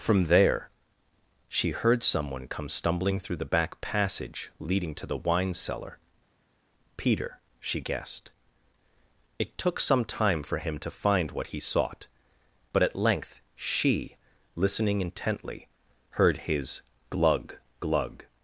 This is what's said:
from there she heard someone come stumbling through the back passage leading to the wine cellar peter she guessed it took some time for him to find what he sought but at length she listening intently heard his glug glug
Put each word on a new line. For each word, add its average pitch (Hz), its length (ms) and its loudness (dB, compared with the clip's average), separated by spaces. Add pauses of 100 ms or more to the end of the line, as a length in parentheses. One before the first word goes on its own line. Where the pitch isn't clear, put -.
from 98 260 4
there 87 380 4 (760)
she - 220 -2
heard 117 320 2
someone 67 460 -2
come 73 220 -6
stumbling 90 500 0
through - 160 -4
the 76 180 -4
back 82 280 0
passage - 680 -4 (100)
leading 82 360 -2
to - 100 -8
the 73 160 -4
wine 90 320 0
cellar - 460 -4 (1000)
peter - 400 0 (200)
she - 220 -6
guessed - 540 -6 (1040)
it - 200 -6
took 180 200 0
some 127 260 4
time 95 380 0
for 78 160 -4
him 76 200 -4
to 82 120 -4
find 92 400 0
what 69 240 -6
he 76 60 -4
sought - 480 0 (640)
but 95 100 4
at 90 140 2
length 101 440 -2 (140)
she - 600 -2 (400)
listening 101 440 2
intently 87 680 -4 (460)
heard 87 240 4
his 71 420 -2 (300)
glug 78 440 2 (240)
glug 73 460 -2 (200)